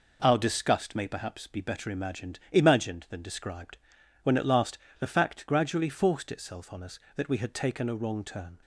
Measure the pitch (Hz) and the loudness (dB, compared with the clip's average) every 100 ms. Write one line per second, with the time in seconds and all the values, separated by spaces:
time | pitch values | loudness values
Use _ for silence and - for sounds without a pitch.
0 | _ _ 131 120 110 - - 107 - 107 | _ _ 4 6 2 0 2 2 2 -6
1 | 101 95 110 - - 104 95 101 113 95 | -4 -6 -6 -10 -10 -8 -6 -6 -6 -4
2 | 95 92 92 - - 185 156 127 104 85 | -6 -6 -12 -14 2 6 8 6 2 -10
3 | - 87 90 - 104 87 90 - _ _ | -10 -12 -10 -8 -8 -10 -14 -20 _ _
4 | _ _ 135 131 135 127 113 - - _ | _ _ 2 2 6 4 4 -6 -20 _
5 | 131 175 - - - 147 151 170 160 - | 0 2 0 -2 0 0 2 0 -2 2
6 | 190 156 - - - 87 - 92 90 - | 2 2 -6 -12 -10 -12 -12 -12 -12 -14
7 | _ - 139 127 117 - 135 - 120 113 | _ -8 -2 -2 -2 -2 -4 -2 -4 -2
8 | 113 107 101 104 87 87 | -2 -4 -6 -10 -10 -14